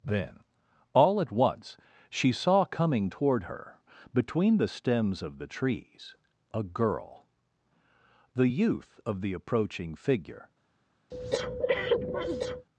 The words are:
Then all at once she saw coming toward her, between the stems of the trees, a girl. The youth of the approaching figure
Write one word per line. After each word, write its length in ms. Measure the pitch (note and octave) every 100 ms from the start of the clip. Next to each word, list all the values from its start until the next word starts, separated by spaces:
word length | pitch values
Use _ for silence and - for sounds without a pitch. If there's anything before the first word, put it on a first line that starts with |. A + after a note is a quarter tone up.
Then 360 | - G2+ E2+ - _ _ _ _ _
all 280 | C3 D#3+ G#3
at 100 | D#3
once 460 | G#2 B2 - - - _ - _
she 220 | - C3+
saw 340 | A#2 - G3
coming 460 | F3+ - E3 B2 G2
toward 340 | - C#3+ B2
her, 360 | E2 - - - _ - -
between 440 | - - D#3 G3+ G#3+
the 100 | G#2+
stems 540 | - - A#2+ G#2+ F#2
of 160 | D#2+ C#2+
the 100 | D2
trees, 680 | - C3 A2+ - _ - - _ _ _
a 100 | A2
girl. 640 | G2 F2+ A2+ D2 - - _ _ _ _ _ _ _ _ _ _ _
The 140 | - B2+
youth 540 | B2+ A3+ - - -
of 180 | - G2
the 120 | G2
approaching 600 | F2+ - A#2 - - E2+ D#2
figure 540 | - B2 C2+ - - _ _ _ _ _ _ B4+ B4+ B4+ - - C5 B4 B4 - B4 - - - B4 - -